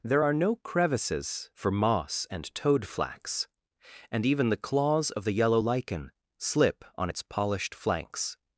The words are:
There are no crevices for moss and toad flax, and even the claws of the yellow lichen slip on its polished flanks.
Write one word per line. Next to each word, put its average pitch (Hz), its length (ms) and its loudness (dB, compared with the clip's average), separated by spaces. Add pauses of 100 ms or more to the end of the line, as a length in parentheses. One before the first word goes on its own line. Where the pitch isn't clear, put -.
There 139 220 4
are 147 100 4
no 175 220 2
crevices - 960 -2
for 98 200 -2
moss 101 580 0
and 87 240 -8
toad 139 300 2
flax, - 640 -6 (600)
and 113 160 -2
even 135 240 2
the 107 140 0
claws 147 480 0
of 101 140 -6
the 107 80 0
yellow 113 260 4
lichen 110 560 -2 (240)
slip - 480 0 (140)
on 90 100 0
its - 160 -6
polished 101 540 -4
flanks. - 600 -4 (220)